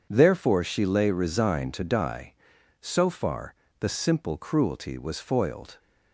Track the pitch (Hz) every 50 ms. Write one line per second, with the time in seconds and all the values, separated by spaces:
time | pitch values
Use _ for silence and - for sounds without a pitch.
0 | _ _ 104 117 151 185 190 170 - 127 101 87 85 - - - 104 92 95 104
1 | 104 104 92 90 90 82 78 107 113 107 85 71 65 65 - - 90 80 120 110
2 | 85 64 58 60 64 - _ _ _ _ _ _ _ _ _ _ - - - 175
3 | 180 185 175 - - 87 69 57 - - - _ _ _ _ _ - 101 - -
4 | - 165 165 156 - 85 78 73 - - - 156 135 87 67 - - - 65 64
5 | 64 78 78 - - - 131 123 101 73 58 - - - - - _ _ _ _
6 | _ _